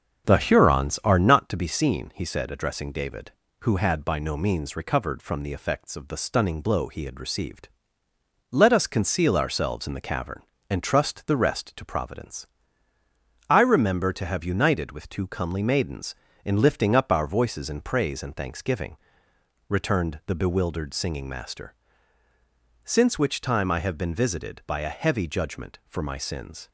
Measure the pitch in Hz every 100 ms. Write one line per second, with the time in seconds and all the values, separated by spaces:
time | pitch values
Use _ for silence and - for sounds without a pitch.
0 | _ _ - 95 - 226 107 67 69 -
1 | 110 92 98 139 - 87 87 - 156 80
2 | 52 - 85 76 62 69 71 - 71 71
3 | 69 57 - _ _ _ - 95 95 80
4 | 73 76 78 73 101 87 71 - - 143
5 | 85 67 - 73 71 69 - 76 - 82
6 | 69 78 - 123 98 80 92 98 65 -
7 | 69 62 62 - 69 - - _ _ _
8 | _ _ _ _ _ 127 220 226 - 120
9 | 101 - 160 85 65 - 69 57 - 69
10 | - 69 60 53 _ _ _ 95 - 135
11 | 147 - - 143 92 - - - - -
12 | 64 - - - - _ _ _ _ _
13 | _ _ _ _ - 160 254 202 104 90
14 | 92 - 82 90 78 92 151 113 69 76
15 | - - 98 - 85 95 107 139 87 57
16 | - - _ _ - 101 135 - 104 123
17 | - 80 76 101 120 - 73 73 - 127
18 | 87 67 71 - 65 - - 117 60 -
19 | _ _ _ _ _ _ _ 98 - 98
20 | 85 76 - 85 92 90 87 80 73 -
21 | 92 73 67 64 60 - - _ _ _
22 | _ _ _ _ _ _ _ _ - -
23 | 247 - 143 - - 113 95 85 95 78
24 | 87 82 123 87 53 - - 73 76 -
25 | 160 120 82 95 78 - 53 - _ -
26 | 73 69 - 69 52 80 -